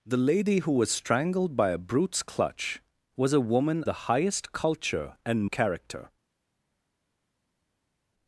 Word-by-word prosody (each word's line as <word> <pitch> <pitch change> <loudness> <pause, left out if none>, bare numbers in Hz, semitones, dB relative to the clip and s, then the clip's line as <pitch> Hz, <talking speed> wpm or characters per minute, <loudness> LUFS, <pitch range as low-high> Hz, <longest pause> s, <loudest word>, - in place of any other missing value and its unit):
The 125 +3 -2
lady 195 +10 +3
who 165 -3 -2
was 115 -6 +3
strangled 165 +9 0
by 100 - +3
a 90 - -1
brute's 90 0 0
clutch, - - -3 0.3
was 135 +2 +1
a 145 -4 +4
woman 145 +8 +1
the - - -5
highest 195 +1 0
culture 160 -1 -2
and 115 -3 0
character. 100 - -3
135 Hz, 125 wpm, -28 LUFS, 115-165 Hz, 0.3 s, a